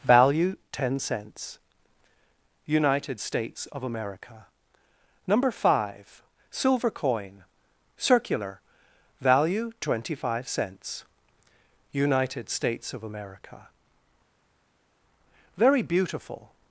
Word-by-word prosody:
Value 140 +10 +7 0.2
ten 135 -1 -1
cents. 105 -5 -6 1.1
United 145 -5 +1
States 115 - -4
of 140 -3 -8
America. 110 -2 -8 0.8
Number 245 +7 +4
five. - - 0 0.3
Silver 255 -3 +2
coin. 100 - -3 0.6
Circular. 105 - +2 0.6
Value 160 - +4
twenty 115 +8 -2
five 120 -2 -3
cents. 95 -2 -4 0.9
United 130 -3 0
States 115 +2 -2
of 125 - -8
America. 105 -3 -12 1.9
Very 260 +3 +6
beautiful. 180 -3 -2
130 Hz, 80 wpm, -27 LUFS, 110-170 Hz, 1.9 s, Value